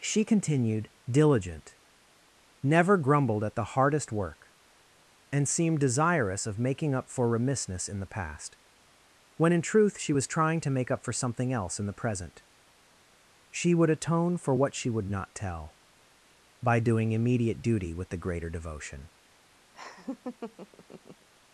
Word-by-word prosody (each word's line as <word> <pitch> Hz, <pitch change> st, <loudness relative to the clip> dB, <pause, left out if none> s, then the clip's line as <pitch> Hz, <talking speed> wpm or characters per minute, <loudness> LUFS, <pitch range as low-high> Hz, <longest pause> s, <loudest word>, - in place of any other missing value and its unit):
She 215 Hz, +1 st, +2 dB
continued 130 Hz, -, +1 dB, 0.2 s
diligent, 120 Hz, -, +2 dB, 0.9 s
never 175 Hz, +8 st, +6 dB
grumbled 135 Hz, -, +2 dB
at 105 Hz, -, -4 dB
the 115 Hz, 0 st, -5 dB
hardest 135 Hz, -2 st, +2 dB
work, 95 Hz, -7 st, -7 dB, 0.8 s
and 140 Hz, 0 st, +1 dB
seemed 165 Hz, +1 st, +2 dB
desirous 140 Hz, -, +2 dB
of 110 Hz, -2 st, -7 dB
making 135 Hz, +4 st, -1 dB
up 130 Hz, -, -4 dB
for 125 Hz, -2 st, 0 dB
remissness 115 Hz, -6 st, -1 dB
in 100 Hz, -1 st, -7 dB
the 95 Hz, -, -8 dB
past, 90 Hz, -, -10 dB, 0.8 s
when 165 Hz, +2 st, +4 dB
in 175 Hz, -, +4 dB
truth 210 Hz, +2 st, +3 dB
she 155 Hz, -, -1 dB
was 140 Hz, -2 st, +1 dB
trying 160 Hz, 0 st, +1 dB
to 145 Hz, -2 st, -3 dB
make 130 Hz, -2 st, -1 dB
up -, -, -2 dB
for 125 Hz, -, -5 dB
something 125 Hz, +2 st, -2 dB
else 105 Hz, -7 st, -4 dB
in 100 Hz, -, -4 dB
the 100 Hz, -, -10 dB
present: 95 Hz, -, -6 dB, 1.1 s
she 175 Hz, 0 st, +2 dB
would 165 Hz, -1 st, +5 dB
atone 170 Hz, +3 st, +1 dB
for 140 Hz, -4 st, -1 dB
what 135 Hz, +2 st, +2 dB
she 130 Hz, -, -3 dB
would 110 Hz, -4 st, -3 dB
not 95 Hz, -1 st, -6 dB
tell, 80 Hz, -7 st, -10 dB, 0.8 s
by 120 Hz, -1 st, +4 dB
doing 110 Hz, -1 st, +1 dB
immediate 115 Hz, 0 st, +1 dB
duty 105 Hz, -8 st, -1 dB
with 90 Hz, +2 st, -9 dB
the 95 Hz, -, -7 dB
greater 85 Hz, -1 st, -6 dB
devotion. 80 Hz, -3 st, -11 dB
120 Hz, 145 wpm, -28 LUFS, 100-150 Hz, 1.1 s, never